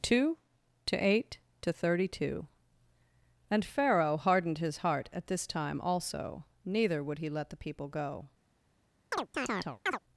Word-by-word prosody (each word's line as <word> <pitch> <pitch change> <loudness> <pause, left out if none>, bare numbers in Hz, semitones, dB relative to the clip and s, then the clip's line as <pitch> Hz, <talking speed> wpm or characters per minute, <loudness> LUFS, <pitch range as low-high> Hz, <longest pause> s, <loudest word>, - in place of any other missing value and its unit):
Two 275 +8 +5 0.5
to - - +3
eight 210 +6 +3 0.2
to 170 - +1
thirty 175 +2 +1
two - - -2 1.0
And 210 0 +4
Pharaoh 175 - +4
hardened 170 -1 +4
his 160 -2 -2
heart 170 -6 0
at 180 - -7
this 185 -2 -1
time 155 -3 -3
also, 180 -2 -2 0.2
neither 195 -6 +2
would 150 +1 -5
he 160 -2 -3
let 150 -1 -4
the - - -13
people 150 -2 -8
go. 145 -1 -6
170 Hz, 130 wpm, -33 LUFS, 150-190 Hz, 1.0 s, Two